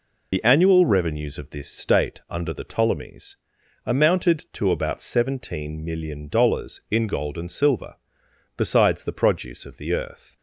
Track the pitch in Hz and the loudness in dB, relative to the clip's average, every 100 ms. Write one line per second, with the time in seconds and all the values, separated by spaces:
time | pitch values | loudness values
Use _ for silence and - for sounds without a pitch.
0 | _ _ _ 95 113 143 190 185 165 98 | _ _ _ 0 4 4 6 6 6 4
1 | 85 76 73 71 71 73 69 - - 101 | 2 -2 -6 -6 -8 -8 -6 -6 2 2
2 | 71 - _ 87 85 76 67 - 113 82 | 2 -6 _ -6 -4 -6 -6 0 0 0
3 | 57 - - - _ _ _ _ - 127 | -6 -14 -16 -16 _ _ _ _ -4 2
4 | 151 180 180 160 - - 98 80 78 - | 2 4 2 0 -4 -2 0 2 -2 -2
5 | - 120 120 135 - 80 76 78 80 80 | -2 0 0 -4 -6 -6 -6 -6 -4 -4
6 | 80 73 73 110 120 73 58 - _ 113 | -6 -8 -4 0 2 0 -6 -14 _ -2
7 | 110 73 73 73 87 - 147 120 - - | 0 -2 -4 -6 -8 0 0 0 -6 -16
8 | _ _ _ _ _ - 110 117 104 85 | _ _ _ _ _ -4 2 4 4 2
9 | - - 110 90 62 - 69 - 76 85 | -6 2 2 2 -6 -12 -14 -8 -2 -2
10 | 50 - - _ | -2 -12 -20 _